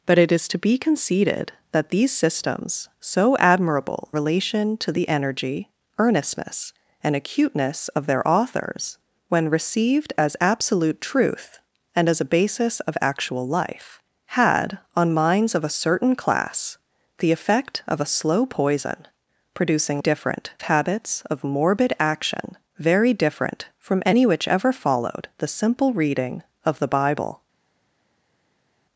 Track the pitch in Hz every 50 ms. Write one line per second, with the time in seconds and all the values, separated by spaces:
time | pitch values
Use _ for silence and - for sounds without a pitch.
0 | _ - 175 170 170 160 170 165 - - - 180 - 208 240 262 - 320 311 -
1 | - - 180 190 202 165 - - - - - _ _ _ - 156 151 _ - 190
2 | 247 269 - - - 165 - - - 143 - - - - - - - _ _ _
3 | - - - 180 196 247 277 - - 180 180 185 185 165 151 139 135 - - -
4 | - _ - 151 147 151 160 190 - - - 214 208 214 220 214 - - 151 175
5 | 175 - 160 143 139 135 131 - - 131 139 165 202 _ _ _ _ _ _ -
6 | 214 240 220 151 139 - - - - - - - - - _ _ _ _ _ _
7 | - 151 147 143 143 - - - 294 277 - 151 135 135 151 - - - _ 156
8 | 139 151 - - - 156 165 196 240 254 - - - - - - - - - _
9 | _ _ _ _ _ _ 180 165 160 156 151 160 - - - 220 220 240 269 302
10 | 294 - - - 151 147 - - 175 185 226 - - - 214 180 160 156 - _
11 | - - - 269 214 143 - - - - - - _ _ _ _ _ _ _ -
12 | - 165 165 - 156 135 165 170 190 208 - - 233 233 - - - - 147 -
13 | - 135 139 - - - 131 127 127 127 151 180 - - - - - - - _
14 | _ _ _ _ _ _ - 247 240 185 - - - - 196 - _ _ _ 175
15 | 175 170 160 156 156 165 180 202 220 220 - 170 151 147 - - - 160 175 -
16 | - 254 254 - - - 113 65 - - - - - - - _ _ _ _ _
17 | _ _ _ - - 160 165 - - - 208 247 277 - - - - - 160 -
18 | 147 - - - - 156 160 208 262 254 - - 143 143 147 139 - - - -
19 | - _ _ _ _ _ _ _ _ _ _ - 185 160 160 151 - - 143 143
20 | - 160 151 - - - - - _ - - _ - - 160 151 143 - 190 226
21 | - - - - - - 156 135 - 139 139 139 151 175 208 202 254 247 - -
22 | 156 156 156 - - - - - - - - _ _ _ _ - 147 160 180 202
23 | 226 254 240 190 160 151 - - 127 - - _ - - _ _ _ - 196 190
24 | - 185 196 240 262 226 165 156 - - - 185 - 262 - - - 151 131 120
25 | 117 95 - - - - _ - - 147 - - 214 220 240 - 277 269 240 185
26 | 156 147 135 127 127 127 - 170 - _ _ _ _ 160 147 - 147 127 - 139
27 | 139 143 147 - - 53 - _ _ _ _ _ _ _ _ _ _ _ _ _
28 | _ _ _ _ _ _ _ _ _ _ _ _ _ _ _ _ _ _ _